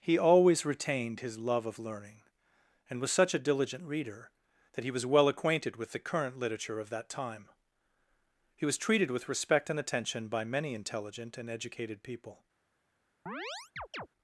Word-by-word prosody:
He 165 -1 +4
always 175 -1 +8
retained 130 -6 -2
his 120 -3 -8
love 120 0 -1
of 110 - -7
learning, 110 -1 -11 0.7
and 125 - -6
was 135 - -1
such 185 -1 +5
a 160 - -2
diligent 140 0 0
reader, 145 -9 -7 0.4
that - - -7
he 135 - -3
was 125 -1 -2
well 145 +2 +7
acquainted 160 +1 +1
with 115 -1 -9
the - - -5
current 135 -7 -3
literature 110 -2 -4
of 110 +1 -9
that 115 0 -7
time. 115 -8 -8 1.1
He 150 - -3
was 145 - +2
treated 220 -5 +3
with 125 0 -4
respect 145 +3 +2
and 155 - -2
attention 120 -4 -3
by 110 0 -2
many 135 +2 -3
intelligent 110 +3 -8
and 120 -1 -10
educated 115 -2 -8
people. 120 -2 -13
125 Hz, 160 wpm, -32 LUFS, 115-145 Hz, 1.1 s, always